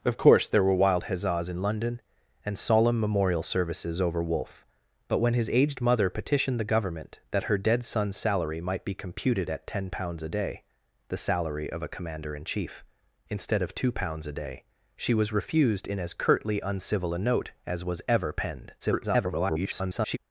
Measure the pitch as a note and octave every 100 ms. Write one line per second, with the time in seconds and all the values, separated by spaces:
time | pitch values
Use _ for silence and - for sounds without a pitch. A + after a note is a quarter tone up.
0 | B2+ A#2 D3+ G#2+ - G#2+ F#2+ F#2 G2 F2+
1 | - F#2 G2 F2 F2 F2+ G2+ G#2+ A#2 A#2+
2 | _ _ _ _ - G2+ - A2 A#2 A#2
3 | G#2+ G2+ F#2+ E2+ - F#2 E2+ D#2+ E2+ E2+
4 | F2+ E2+ E2+ D#2+ - - _ _ _ _
5 | _ - A#2+ A#2+ A2+ B2 D3 C#3 A#2+ A#2+
6 | F#2+ - - C#3+ - A#2+ G#2+ A2+ G2+ E2
7 | - - _ G2 - G2+ G#2 B2 - A2
8 | G#2 - A2 G2 D#2 D#2+ F2+ F#2 - F#2+
9 | F#2 - C3 G#2 D#2+ D#2 - G2+ F#2+ -
10 | F2+ E2 D#2+ G2+ F2+ - _ _ _ _
11 | _ F2+ - F2+ E2 D2+ D2+ E2+ E2+ -
12 | E2+ D#2+ D2+ D2 D#2 G#2+ E2+ - - _
13 | _ _ _ G#2+ - G#2 F2+ - B2+ -
14 | F2 D#2+ D2+ D2 C#2+ B1+ _ _ _ -
15 | - A2+ G#2 G#2+ - D#3+ C3 G2+ - G2
16 | F2 - - C#3+ A2 G#2 F#2+ G2 - G2+
17 | F2 E2+ A2+ A2+ - - - F2+ F2 E2+
18 | - A#2 D#2+ - F2 C#2+ A#1 - - -
19 | G#2 G2+ G2 E2+ F#2+ D#2+ F#2+ - F#2+ -
20 | G#2+ - _